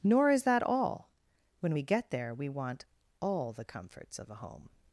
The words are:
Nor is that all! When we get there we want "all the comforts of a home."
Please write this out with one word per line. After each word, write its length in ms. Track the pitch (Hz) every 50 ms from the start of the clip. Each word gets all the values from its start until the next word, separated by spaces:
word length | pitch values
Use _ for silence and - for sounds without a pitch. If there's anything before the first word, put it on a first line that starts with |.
| -
Nor 260 | 196 226 262 285 285
is 140 | 285 262 262
that 200 | 262 247 240 -
all! 480 | - 247 262 240 - - - - _ _ _ _ _ _ _ _ _ _ _
When 140 | - 170
we 120 | 156 147 143
get 280 | - 202 233 233 _
there 220 | - 127 120 117 117
we 160 | 123 143 139
want 360 | 139 139 135 127 123 - - _ _ _ _ _ _ _
"all 320 | - 196 196 170 131 117 113
the 120 | 117 113
comforts 540 | - - - 90 - - - - _ - -
of 100 | - 110
a 60 | 104
home." 340 | 101 - - - - - - _ _ _ _